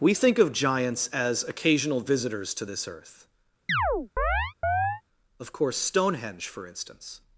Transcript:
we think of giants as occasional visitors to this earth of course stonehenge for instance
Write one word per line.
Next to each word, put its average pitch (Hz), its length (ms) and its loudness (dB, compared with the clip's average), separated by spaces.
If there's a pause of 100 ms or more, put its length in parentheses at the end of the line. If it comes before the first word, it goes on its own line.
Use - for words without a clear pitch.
we 175 140 6
think 240 240 6
of 175 120 6
giants 127 580 0
as 123 340 0
occasional 147 560 0
visitors 113 560 -2
to 113 100 -6
this 98 240 -8
earth - 380 -18 (2250)
of - 120 -14
course 135 260 0
stonehenge 123 720 0
for 95 180 -12
instance - 540 -14 (180)